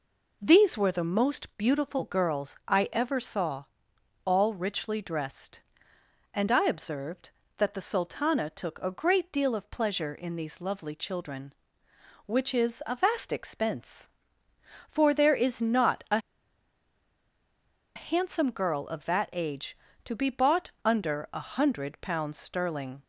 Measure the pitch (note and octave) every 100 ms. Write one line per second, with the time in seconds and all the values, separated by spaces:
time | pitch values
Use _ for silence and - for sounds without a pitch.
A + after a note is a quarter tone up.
0 | _ _ _ _ G3+ F4 G#4 A3+ G3 F3+
1 | E3+ F#3+ C4+ C#4 - - G#3+ C#4 C#4+ C4+
2 | B3 F#3+ F3 D3 C#3 - - G3 - -
3 | A#3+ C4+ - G#3 E3+ C#3 C#3+ _ _ _
4 | _ _ - F#3 G#3+ G3 F#3 - - G#3+
5 | G3+ D#3+ C3+ - - - _ _ _ _
6 | _ _ _ G#3 G3+ B3+ F#4+ D#3+ - C#3+
7 | C#3 F#3 - _ _ - G3+ G3 - F#3+
8 | F3 - D4+ C#4+ D#3 - E3+ - F#3 F#3
9 | D#4+ F#4+ - C#4+ C#4 A3 - - A3 F#3
10 | D3+ - F3 E3+ D#3 - F3+ G3 D3+ -
11 | - F#3 E3+ C3+ C#3 _ _ _ _ _
12 | - - - A#3+ C4 B3+ A#3 A#3 - B3
13 | G4+ A#4 - C#3+ - - A3 C#3 - -
14 | - _ _ _ _ _ - - - -
15 | D4+ D4 D4 D4 B3+ - A3+ B3 A3+ -
16 | - G#3+ - _ _ _ _ _ _ _
17 | _ _ _ _ _ _ _ _ _ -
18 | - E4+ F#4 - C#4 A3+ F#3 D3 - D#3+
19 | - F3+ G3+ F3+ E3 C#3 - - _ _
20 | - A3 C4+ - C4 F4 - _ A3 A3+
21 | E3 D3 - D#3 - - D4 F#3 C#3 -
22 | - E3 D3+ D3+ - F3+ F3+ D3+ C3 C3+